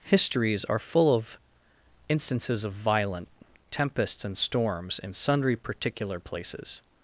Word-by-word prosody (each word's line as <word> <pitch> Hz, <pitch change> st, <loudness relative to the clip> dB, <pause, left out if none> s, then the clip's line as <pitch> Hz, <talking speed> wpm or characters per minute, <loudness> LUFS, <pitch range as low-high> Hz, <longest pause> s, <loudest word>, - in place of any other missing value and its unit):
Histories 115 Hz, -, +4 dB
are 110 Hz, -, -1 dB
full 160 Hz, +5 st, +4 dB
of 110 Hz, -1 st, -2 dB, 0.7 s
Instances 125 Hz, -7 st, +1 dB
of 105 Hz, -2 st, -5 dB
violent 100 Hz, -4 st, -1 dB, 0.4 s
Tempests 145 Hz, -6 st, 0 dB
and 95 Hz, -2 st, -6 dB
Storms 100 Hz, -8 st, 0 dB
in 95 Hz, 0 st, -10 dB
sundry 135 Hz, +2 st, +3 dB
particular 105 Hz, -4 st, -5 dB
Places. -, -, -3 dB
110 Hz, 120 wpm, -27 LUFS, 100-130 Hz, 0.7 s, Histories